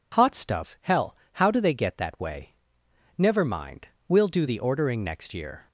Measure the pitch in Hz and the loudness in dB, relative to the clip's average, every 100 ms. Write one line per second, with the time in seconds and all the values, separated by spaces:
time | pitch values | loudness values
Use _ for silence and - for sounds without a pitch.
0 | _ - 254 - - 87 80 - - 175 | _ 2 2 2 -4 -6 -6 -10 0 0
1 | 90 _ _ - 190 240 196 131 101 - | 0 _ _ 0 2 4 0 0 -4 -2
2 | 85 - 82 71 - _ _ _ _ _ | -8 -6 -8 -8 -14 _ _ _ _ _
3 | _ - 196 214 151 85 69 - - _ | _ 0 2 2 -2 -4 -8 -16 -20 _
4 | _ 185 202 175 147 110 123 135 143 117 | _ 2 4 0 0 -2 -2 -2 -2 -2
5 | 92 78 - 90 73 60 _ | -4 -6 -10 -10 -10 -14 _